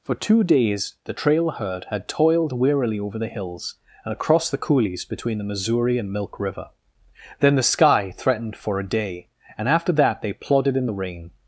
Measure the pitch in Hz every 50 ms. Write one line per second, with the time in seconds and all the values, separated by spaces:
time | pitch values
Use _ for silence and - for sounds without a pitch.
0 | _ - 127 - - - 220 233 214 170 160 135 120 107 104 101 - - _ _
1 | _ - - - - 156 151 165 170 165 - - 113 95 92 92 - - 113 101
2 | - - - - 156 160 165 170 165 147 127 123 127 139 147 139 127 113 107 104
3 | 101 104 104 110 110 104 - 110 95 90 87 87 - - - _ _ _ _ _
4 | _ 110 110 - - - 151 165 - - - - - - 151 135 113 95 90 87
5 | - _ 113 107 - 120 110 104 101 101 104 98 95 110 117 120 120 123 123 123
6 | 104 98 98 104 101 - - - 101 98 95 - 87 - _ _ _ _ _ _
7 | _ _ _ - - - - _ - 139 143 135 120 - - - 156 151 135 110
8 | 101 95 87 - - 131 123 110 117 110 104 - - 107 101 98 98 95 - 110
9 | 110 98 90 87 - _ _ _ _ - - - 110 120 151 170 - - 160 143
10 | 143 123 107 - - 104 98 _ - - 143 139 131 139 131 131 127 123 104 98
11 | 95 92 87 85 85 85 _ _ _